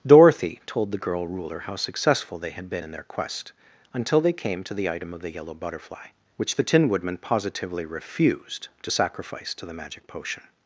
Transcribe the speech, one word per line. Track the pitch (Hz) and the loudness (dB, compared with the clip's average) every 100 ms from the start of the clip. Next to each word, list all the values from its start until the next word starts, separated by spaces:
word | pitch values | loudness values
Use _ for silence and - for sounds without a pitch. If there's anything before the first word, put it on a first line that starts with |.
Dorothy | 131 147 165 - 85 - | 12 12 12 8 -6 -8
told | - 120 104 | -8 -4 -4
the | 101 | -4
girl | - 87 85 | -2 -4 -4
Ruler | 92 80 82 | -6 -8 -8
how | - | -8
successful | 95 - - - 139 - 85 | -6 -6 0 2 2 -2 -10
they | 85 | -8
had | 90 92 | -10 -8
been | 92 | -8
in | 80 | -8
their | 78 | -12
quest | 76 - 80 - - _ _ _ _ | -10 -8 -8 -10 -14 _ _ _ _
until | 127 117 156 | -6 2 4
they | 170 | 4
came | 175 110 90 | 0 -4 -6
to | 95 | -6
the | 101 92 | -4 -2
item | 82 85 | -4 -8
of | 87 | -8
the | 87 | -8
yellow | 82 80 | -8 -10
butterfly, | 80 87 82 - - - _ _ - | -8 -8 -10 -12 -16 -16 _ _ -6
which | 110 | -4
the | - | -2
Tin | - 160 147 | 2 4 4
Woodman | 95 90 90 | 2 -2 -8
positively | - 113 98 - 92 87 | -2 0 0 -6 -6 -6
refused | 80 80 - - 156 73 - - - _ | -6 -8 -10 2 2 2 -8 -14 -14 _
to | - | -6
sacrifice | - 90 - - - - | -2 -2 -2 -12 -12 -12
to | - | -10
the | 87 | -10
magic | 82 76 - - | -10 -12 -14 -14
potion. | 82 - - - _ | -12 -8 -10 -12 _